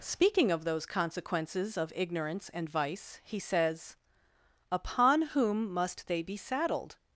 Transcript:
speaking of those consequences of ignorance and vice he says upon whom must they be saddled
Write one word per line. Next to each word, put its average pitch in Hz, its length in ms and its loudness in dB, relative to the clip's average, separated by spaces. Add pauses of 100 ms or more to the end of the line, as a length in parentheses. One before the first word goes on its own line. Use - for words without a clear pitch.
speaking 349 480 4
of 160 120 0
those 160 240 -2
consequences 180 880 -2
of 160 180 -2
ignorance 170 540 -2
and 165 180 -4
vice 156 560 -4
he - 140 -6
says 165 600 0 (720)
upon 254 500 4
whom 220 500 2
must 180 360 -2
they 170 160 0
be 185 140 -6
saddled 247 600 -2 (180)